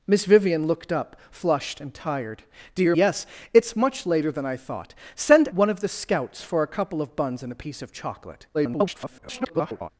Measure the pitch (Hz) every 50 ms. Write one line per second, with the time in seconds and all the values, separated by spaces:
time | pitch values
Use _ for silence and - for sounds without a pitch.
0 | _ - 202 202 - 185 208 214 196 185 170 156 156 156 175 - - - 175 151
1 | 120 - - - - - - - - 170 151 135 - - - - 147 139 - -
2 | - 160 143 139 120 110 110 - - _ _ - - - _ 185 185 170 170 160
3 | 190 202 156 - - - - - - - - 233 226 - - 220 240 269 262 -
4 | - 185 165 160 147 156 147 147 139 135 131 123 - - 127 95 87 - - -
5 | - - - - - - 294 320 302 - 185 175 202 208 208 202 208 185 - -
6 | - - 202 156 127 - - - - - 180 160 151 147 - - 190 - 175 156
7 | 147 131 _ - 147 131 123 123 135 123 120 - - 151 131 - 135 117 - -
8 | - 139 104 - - 90 - _ - _ _ 156 147 120 123 147 202 175 - -
9 | - 156 - - - - - - 254 - - 330 - - 110 - 92 78 _